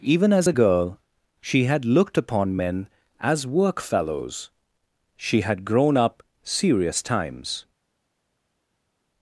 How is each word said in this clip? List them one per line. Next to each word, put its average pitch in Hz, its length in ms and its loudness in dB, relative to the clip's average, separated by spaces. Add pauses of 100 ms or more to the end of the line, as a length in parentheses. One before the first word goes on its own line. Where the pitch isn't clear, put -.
Even 170 300 4
as 180 160 4
a 175 60 2
girl 95 480 2 (420)
she 131 240 0
had 135 220 -2
looked 151 320 2
upon 98 400 -2
men 92 320 -4 (320)
as 143 260 -2
work 175 340 -2
fellows. 78 720 -4 (640)
She - 260 0
had 98 220 -4
grown 131 320 2
up 117 280 0 (180)
serious 95 580 0
times. 73 640 -6 (1600)